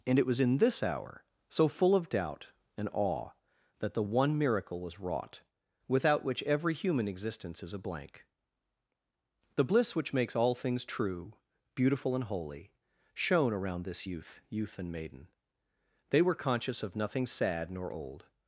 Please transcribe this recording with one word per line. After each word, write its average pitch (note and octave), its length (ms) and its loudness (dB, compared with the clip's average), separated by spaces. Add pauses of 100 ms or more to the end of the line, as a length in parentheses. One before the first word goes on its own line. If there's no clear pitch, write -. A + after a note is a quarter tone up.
And B2+ 120 4
it C3+ 80 6
was B2 140 0
in B2+ 180 4
this A3+ 240 4
hour, C#2 420 -4 (260)
so - 180 6
full F#3 280 4
of F3+ 140 0
doubt E2 380 -2 (300)
and G#2 160 -4
awe, F2 380 -2 (480)
that G#2 140 -4
the A2 100 0
one B2+ 380 2
miracle G#2 420 0
was F2 180 -10
wrought, F2 420 -6 (480)
without D3 360 4
which B2+ 180 -2
every D#3 320 0
human C#3 340 0
existence F#2+ 540 -6
is F2+ 120 -8
a G2 40 -8
blank. E2+ 480 -10 (1300)
The C#3+ 80 4
bliss G#3+ 320 2
which - 180 -2
makes B2+ 220 0
all A#2+ 180 4
things B2 300 -2
true, F#2+ 480 -4 (420)
beautiful, C3 400 2
and B2+ 100 -2
holy E2+ 480 -8 (460)
shone C#3+ 360 2
around F2+ 320 -2
this F2+ 200 -8
youth F2 360 -10 (100)
youth G#2+ 300 -6
and F2 120 -6
maiden. D#2+ 360 -8 (800)
They D3+ 120 6
were F3 120 2
conscious A#2+ 480 -2
of F#2+ 140 -6
nothing G#2+ 320 -2
sad E2+ 420 -2
nor F#2 220 -6
old. D2 340 -10 (220)